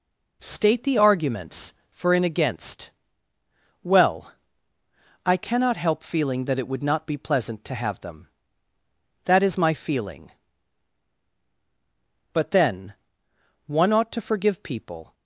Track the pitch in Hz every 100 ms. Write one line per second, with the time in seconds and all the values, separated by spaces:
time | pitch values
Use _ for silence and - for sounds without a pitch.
0 | _ _ _ _ - - 208 240 - 254
1 | 208 190 147 110 82 - - _ _ _
2 | 180 180 180 151 139 85 - - - _
3 | _ _ _ _ _ _ _ _ 175 190
4 | 135 82 - _ _ _ _ _ _ _
5 | _ _ - 185 - 240 254 180 165 156
6 | - 165 143 127 131 131 123 131 143 151
7 | - 147 - 139 - 110 - 117 117 98
8 | 90 78 82 _ _ _ _ _ _ _
9 | _ _ - 185 190 180 160 156 - 135
10 | 98 73 78 _ _ _ _ _ _ _
11 | _ _ _ _ _ _ _ _ _ _
12 | _ _ _ 165 156 190 143 92 95 -
13 | _ _ _ _ _ _ - 147 190 220
14 | 226 240 - 214 208 196 - 107 - 82
15 | 80 _